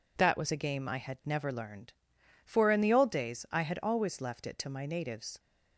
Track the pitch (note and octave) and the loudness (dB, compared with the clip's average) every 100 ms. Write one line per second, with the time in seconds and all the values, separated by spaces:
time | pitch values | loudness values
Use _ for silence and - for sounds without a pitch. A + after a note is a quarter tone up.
0 | _ - F3+ - D#3 D3+ D3 C#3 C3 C3 | _ 4 4 4 -2 -2 -2 -2 -4 -6
1 | - C3+ D3 D3+ C#3+ A#2+ G#2+ G2+ A#2+ _ | -6 -8 -2 -2 -2 -4 -8 -12 -18 _
2 | _ _ _ _ - A3+ G#3+ G#3+ G#3 A#3+ | _ _ _ _ -2 4 6 6 6 6
3 | C4+ D#3 A#2 A#2+ - E3 D3+ F3+ G#3+ A#3 | 6 2 -4 -6 -4 -4 -2 -2 -2 0
4 | G3+ - B2+ A#2 - - C#3 C3+ C#3+ E3+ | -2 -2 -6 -6 -10 -8 -8 -6 -4 -4
5 | D3 A2 - - _ _ _ | -4 -8 -10 -14 _ _ _